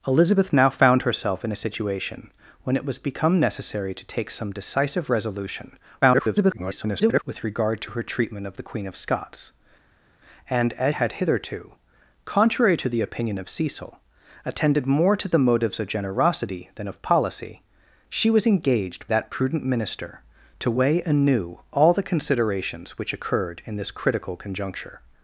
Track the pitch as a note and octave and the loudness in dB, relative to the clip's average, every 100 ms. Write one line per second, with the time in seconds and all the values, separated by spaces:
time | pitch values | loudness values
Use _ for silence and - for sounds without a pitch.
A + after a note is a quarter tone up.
0 | - C3+ E3+ G3 F#3 C#3 C3 - C3 B2+ | 2 4 6 4 4 4 4 6 6 6
1 | B2 A2 G#2+ F#2+ A2 G#2+ A2 - G#2 G2 | 2 0 -2 -2 -4 -4 -4 -4 -4 -4
2 | - - - _ - _ - C3 C#3+ B2+ | -6 -10 -16 _ -20 _ -2 -2 -2 -4
3 | C#3+ - D#3+ F#3 A#2+ - G#2 G#2 G2 F#2+ | -6 0 2 4 2 0 -6 -4 -4 -6
4 | - - G#2+ - G#2 G2 - - C#3+ F#3 | -6 -6 -4 -6 -6 -4 -2 -2 0 -2
5 | D3 A#2 G#2 G2 G2 - - - - - | 0 0 0 -6 -6 -8 -12 -20 -20 2
6 | C3+ B2+ A2 D3 F#3+ - F#2 - A2 G2 | 4 6 2 2 0 0 -6 -4 -4 2
7 | A3 F#3 - - A2 G#2 A2 A2 - A#2 | 2 2 -2 -6 -4 0 -2 -2 -6 -6
8 | - - A#2 G#2 G2 - - A#2 G2 - | -4 -2 -2 -2 -10 -10 -8 -6 -6 -6
9 | - A2 - - - _ _ _ _ _ | -2 -2 -2 -12 -12 _ _ _ _ _
10 | _ _ - - - B2+ A#2+ - C3+ D3+ | _ _ -20 -20 -4 0 0 0 -2 0
11 | A#2 - F3 A#2+ - - - - _ _ | -2 0 0 0 -2 -10 -12 -20 _ _
12 | _ _ - G3 A3 - A3+ D#3+ B2+ A#2 | _ _ -2 2 2 4 2 4 0 -2
13 | G#2 - A#2 G2 F2+ - D#3+ - - - | -2 -2 -4 -4 -6 -4 -4 -4 -12 -16
14 | _ _ _ - - - D3+ C#3+ C3 C#3+ | _ _ _ -10 -8 0 2 2 2 2
15 | F3+ G#3 F3 D#3+ B2+ A#2+ A2+ - G#2 A2 | 4 2 2 4 4 4 2 -2 -4 -4
16 | G2 G2 D#3 - G#2+ F#2 - - G2+ - | -4 2 2 0 -4 -6 -10 -10 -8 -8
17 | - E3+ G2+ - G2 F#2 _ _ _ _ | 2 2 2 -4 -12 -14 _ _ _ _
18 | _ - A3 A3 A3+ F#3+ C#3 A#2+ F#2 - | _ 0 4 4 4 2 4 0 0 -10
19 | - A2 - - C3 D3+ C3 B2 G#2+ - | 0 0 0 -2 -2 0 -2 -2 -2 -6
20 | E2+ - _ _ _ _ B2 A#2+ C3 E3+ | -10 -12 _ _ _ _ -2 2 2 2
21 | F3 D3 C#3+ B2 E2+ F2+ _ C#3 D#3+ F3 | 2 2 4 2 0 -10 _ 4 4 4
22 | F#3+ E3 - B2 A2 G2 F2 E2 E2+ - | 0 -2 0 0 2 0 -4 -10 -12 -8
23 | G#2+ G#2 - A#2 F2+ F2 - G#2 G2 - | -6 -6 -4 -2 -2 -8 -8 -6 -6 -2
24 | C#3+ A2+ - F2+ G2+ F#2+ G2 F2+ - - | 0 0 -6 -8 -6 -6 -6 -8 -14 -18
25 | - _ | -20 _